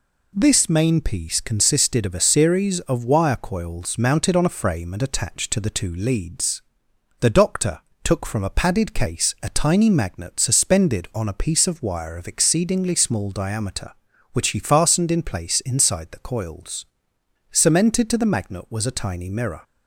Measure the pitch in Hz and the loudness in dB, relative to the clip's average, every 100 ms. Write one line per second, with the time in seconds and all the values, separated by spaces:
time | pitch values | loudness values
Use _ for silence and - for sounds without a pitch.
0 | _ _ _ 196 294 - - 160 160 165 | _ _ _ 2 4 4 4 4 4 4
1 | - 92 80 - - 107 - - - 123 | 2 -4 -4 -6 -4 0 2 2 2 0
2 | 98 87 - 147 160 185 202 180 - 123 | -2 -2 2 4 4 2 0 -4 -4 -4
3 | 120 151 160 113 - 92 85 85 90 - | 2 2 4 0 -4 -8 -6 -8 -6 -2
4 | 120 151 - 175 175 - 101 82 87 98 | 0 2 2 2 0 0 -4 -4 -8 -6
5 | 131 - 87 - - - 104 - 95 85 | -4 -4 -6 -8 -6 -4 -4 -4 -6 -4
6 | 110 120 85 - - - _ _ _ _ | -2 -2 -4 -6 -6 -6 _ _ _ _
7 | _ _ 120 139 208 - 104 - _ _ | _ _ 4 6 4 2 -4 -6 _ _
8 | - 170 - 113 98 - 175 185 - - | -2 0 0 -4 0 0 2 0 0 0
9 | 98 85 - - - - 147 190 226 170 | 0 0 -4 -4 -4 0 2 4 4 4
10 | 95 - 87 - - - - 190 180 101 | 0 -6 -14 -4 0 0 4 4 4 0
11 | - 110 110 98 - 160 - 160 107 85 | -4 -6 -6 -2 -2 0 0 -2 -4 -4
12 | 82 82 95 - - 160 175 190 185 175 | -8 -10 -12 -2 0 0 0 -2 0 0
13 | - 113 101 95 98 107 98 - - - | 0 0 -4 -4 -6 -4 -6 -8 -14 -20
14 | _ _ _ - - 104 - 147 170 - | _ _ _ -4 -2 -4 2 4 4 2
15 | 170 170 - 85 87 - - 131 - 82 | 2 0 -2 -8 -4 -4 -2 0 0 0
16 | 90 - - 123 85 78 - - - _ | -8 -16 -8 -6 -6 -10 -14 -14 -16 _
17 | _ _ _ _ _ - 165 165 220 220 | _ _ _ _ _ 2 4 6 4 2
18 | 226 226 226 120 - 87 - 110 113 - | 0 0 2 0 -4 -12 -8 -4 -4 -2
19 | 101 90 90 104 120 76 - _ | -4 -4 -6 -4 -4 -6 -16 _